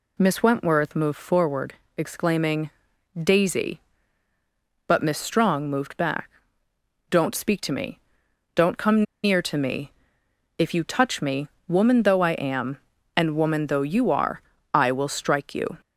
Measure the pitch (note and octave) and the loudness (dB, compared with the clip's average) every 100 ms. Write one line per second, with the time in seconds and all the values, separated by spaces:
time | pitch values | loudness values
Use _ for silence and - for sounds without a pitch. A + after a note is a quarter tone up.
0 | _ - F#3+ - A3+ A#3+ E3+ D3+ D3+ D#3+ | _ 2 2 4 2 2 2 0 0 -2
1 | D3+ C#3+ - F3+ E3 C3+ C3 - _ - | -2 -4 -2 0 0 -2 -8 -12 _ -10
2 | D#3 - E3+ E3 D#3+ D#3 D#3 _ _ _ | -10 -2 0 0 0 -2 -4 _ _ _
3 | _ E3+ E3 G3 F#3+ B2+ - - _ _ | _ -4 2 4 2 -2 -6 -10 _ _
4 | _ _ _ _ _ _ _ _ - E3+ | _ _ _ _ _ _ _ _ 0 0
5 | D3+ D3 - A3 A3 D3 D3 C#3 C#3+ - | 0 -4 -2 2 2 0 -2 -6 -6 -4
6 | E3+ - - _ _ _ _ _ _ _ | -4 -4 -8 _ _ _ _ _ _ _
7 | _ F3 D3+ - - G3+ - C3 - - | _ 0 0 -2 -4 -4 -4 -6 -6 -12
8 | _ _ _ _ _ - E3+ - G#3+ G#3+ | _ _ _ _ _ 0 0 2 2 2
9 | G#3 _ G#3 F#3 - D3 C3 - C#3+ _ | 0 _ 0 0 0 -4 -4 -6 -10 _
10 | _ _ _ _ _ - E3+ F3 D#3+ - | _ _ _ _ _ -4 -2 -2 -4 0
11 | B3+ - C#3+ C3+ C#3+ _ - F3 A3+ B3 | 0 0 -4 -4 -8 _ -2 2 4 4
12 | G3+ F#3+ E3+ E3 C#3 C3 B2 C#3 _ _ | 4 4 2 0 -4 -4 -6 -10 _ _
13 | _ - D#3+ D3+ D#3+ D#3 D3+ C#3+ C#3+ G3+ | _ 0 0 0 0 0 0 -2 0 0
14 | A#3 C#3+ - - _ _ _ D3+ B2+ C3 | 0 0 -2 -4 _ _ _ 2 2 0
15 | C#3+ - - C#3+ - - - E3+ _ | -4 -4 -2 -2 -2 -6 -6 -8 _